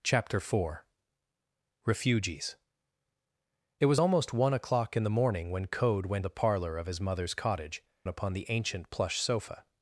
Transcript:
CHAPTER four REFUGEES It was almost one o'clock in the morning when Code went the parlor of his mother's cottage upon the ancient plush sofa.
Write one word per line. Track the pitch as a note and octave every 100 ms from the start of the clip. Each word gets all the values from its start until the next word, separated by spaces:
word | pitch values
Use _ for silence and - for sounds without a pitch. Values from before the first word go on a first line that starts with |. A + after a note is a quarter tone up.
CHAPTER | - B2 - G#2
four | - A2 E2 D#2+ _ _ _ _ _ _ _ _ _ _
REFUGEES | - G#2+ B2+ A2+ F#2 D2 - - _ _ _ _ _ _ _ _ _ _ _ _
It |
was | C#3+ D3
almost | F3 F3+ -
one | A#2 C3+
o'clock | C3+ - B2 A2+
in | A#2
the | G#2+
morning | A2 B2+ F#2 E2+
when | F#2 F#2
Code | - B2 G2+
went | F#2+ G2+
the | F#2
parlor | - A2+ G2+ E2+ D#2+
of |
his | E2+ F2
mother's | F#2+ F#2 F2
cottage | - A#2 F#2 D#2 - _ _ F#2
upon | - G2
the | F#2 -
ancient | A2+ A2 F#2 F2
plush | - F2+ -
sofa. | - A2+ - - _ _